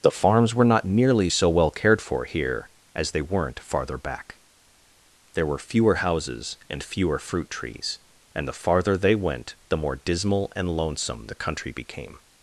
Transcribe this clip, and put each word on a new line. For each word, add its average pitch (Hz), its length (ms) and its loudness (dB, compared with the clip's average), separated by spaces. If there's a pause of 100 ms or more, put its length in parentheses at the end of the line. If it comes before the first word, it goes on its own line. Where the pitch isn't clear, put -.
The 78 80 6
farms 110 440 4
were 120 100 6
not 113 200 4
nearly 110 440 4
so 87 220 2
well 82 200 4
cared 107 320 2
for 62 220 -4
here 64 460 -6 (260)
as 82 160 -4
they 78 100 -2
weren't 78 380 -4
farther - 380 -4
back. - 380 -10 (960)
There 82 140 0
were 71 120 -2
fewer 110 380 2
houses 80 600 -4 (120)
and 71 140 -8
fewer 82 360 -2
fruit 85 300 -6
trees, - 500 -10 (360)
and 71 120 -6
the 64 60 -6
farther 92 440 2
they 98 180 4
went 78 400 -4 (140)
the 87 80 0
more 71 280 -2
dismal 98 520 0
and 92 120 -2
lonesome 78 580 -4
the - 80 -12
country - 380 -6
became. - 440 -12 (260)